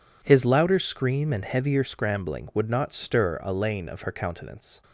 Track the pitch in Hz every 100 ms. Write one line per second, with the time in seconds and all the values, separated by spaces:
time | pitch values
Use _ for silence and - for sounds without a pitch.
0 | _ _ - 139 120 135 175 190 - -
1 | 127 135 151 110 - 131 139 139 131 -
2 | 107 101 85 67 67 104 107 120 147 -
3 | - 123 92 78 98 95 107 104 85 -
4 | - - 92 85 - - - - _